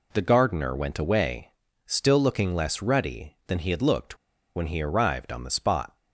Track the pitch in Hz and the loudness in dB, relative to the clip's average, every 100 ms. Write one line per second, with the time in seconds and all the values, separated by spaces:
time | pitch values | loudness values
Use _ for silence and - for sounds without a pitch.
0 | _ 107 90 120 131 87 65 67 71 - | _ -4 4 4 4 0 -2 -2 -4 -2
1 | 78 107 73 62 - _ _ _ - - | 0 2 2 -4 -12 _ _ _ -8 -2
2 | 139 139 135 - 95 87 76 - 101 135 | 4 4 4 0 -2 0 -2 -2 0 0
3 | 76 62 76 _ - 90 92 87 139 76 | -2 -10 -14 _ -4 -4 -2 0 2 0
4 | - - _ _ _ 87 80 82 76 92 | -4 -20 _ _ _ -6 -4 -2 -2 0
5 | 113 64 - 60 62 - - 82 57 _ | 0 -2 -8 -10 -6 -2 0 -2 -4 _
6 | _ | _